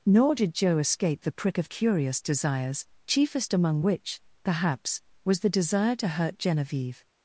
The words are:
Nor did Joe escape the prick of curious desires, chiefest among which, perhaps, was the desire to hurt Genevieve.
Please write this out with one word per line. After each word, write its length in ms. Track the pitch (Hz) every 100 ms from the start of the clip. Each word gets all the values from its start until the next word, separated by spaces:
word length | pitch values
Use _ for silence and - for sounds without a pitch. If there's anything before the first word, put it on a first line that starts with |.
Nor 280 | - 208 277
did 220 | 285 196
Joe 240 | - 185 160
escape 420 | 147 - 175 147
the 100 | -
prick 280 | - 196 180
of 120 | 160
curious 540 | - 226 185 135 123
desires, 640 | - 143 151 135 131 139 - - -
chiefest 440 | 277 294 277 -
among 300 | 185 170 151
which, 380 | 185 - - - - _
perhaps, 580 | - 160 175 131 - - _ -
was 160 | 190 190
the 100 | 208
desire 460 | 190 170 202 220 240
to 120 | 190
hurt 300 | 156 165 -
Genevieve. 680 | 185 156 143 139 127 123 _ _